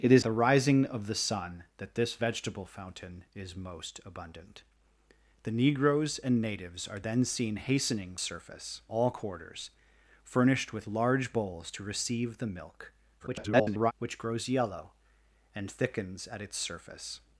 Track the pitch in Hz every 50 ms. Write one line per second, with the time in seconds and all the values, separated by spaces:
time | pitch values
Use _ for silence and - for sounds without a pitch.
0 | - 120 131 127 - 117 110 113 117 123 139 143 127 143 139 135 135 - 135 113
1 | 101 101 110 - - - 113 98 87 90 87 87 87 _ _ - 98 95 _ -
2 | 120 117 - - 120 117 113 - - 113 92 104 95 - - - 95 92 90 -
3 | - 92 90 92 - _ _ 104 95 87 85 95 92 92 87 82 82 - - -
4 | - 98 85 90 90 82 80 82 82 - - - _ _ _ _ _ _ _ _
5 | _ _ _ _ _ _ _ _ - - 110 113 127 147 147 131 139 147 143 151
6 | 156 147 - - - 131 123 117 110 110 104 92 92 87 85 90 - - 107 101
7 | 90 113 113 123 123 - - - 120 110 107 101 - - 135 135 - - 123 104
8 | 92 90 90 80 - - 87 82 - - - - - - - - _ - 110 113
9 | 120 123 - - - 104 90 82 82 85 - - - - _ _ _ _ _ _
10 | _ _ - _ _ - - 127 123 131 135 127 - - - 107 - 107 101 110
11 | 117 123 131 135 131 120 - 117 104 95 87 82 98 - - - 98 104 101 -
12 | - - 120 117 120 117 113 - 131 107 92 82 78 80 _ _ - - _ _
13 | _ _ _ _ - - 127 - - 110 110 110 107 107 101 104 113 113 - _
14 | 120 117 - - - 113 117 113 - 127 127 131 120 104 92 82 78 - _ _
15 | _ _ _ _ _ _ _ _ _ _ _ 104 101 95 - - 131 - - 113
16 | 98 92 95 90 - - 117 101 104 95 - - - - 87 80 - - - -
17 | - - - - _ _ _